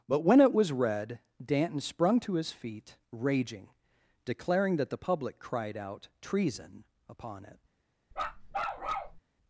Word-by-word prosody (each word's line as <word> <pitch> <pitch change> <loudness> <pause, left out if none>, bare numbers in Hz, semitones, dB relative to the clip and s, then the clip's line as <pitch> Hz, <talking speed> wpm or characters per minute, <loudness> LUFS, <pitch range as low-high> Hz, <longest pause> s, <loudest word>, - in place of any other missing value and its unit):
But 140 +3 +2
when 220 - +9
it 265 -3 +8
was 215 -7 +4
read, 120 -3 -2 0.2
Danton 145 +3 0
sprung 175 - +2
to 205 - -6
his 160 -1 -1
feet, 110 -3 -13
raging, 120 -4 -2 0.6
declaring 185 0 0
that 135 -4 -1
the - - -6
public 170 -10 -3
cried 110 -3 -6
out 100 +1 -11
treason 175 - -4 0.2
upon - - -14
it. - - -23
140 Hz, 125 wpm, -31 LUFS, 115-180 Hz, 0.6 s, when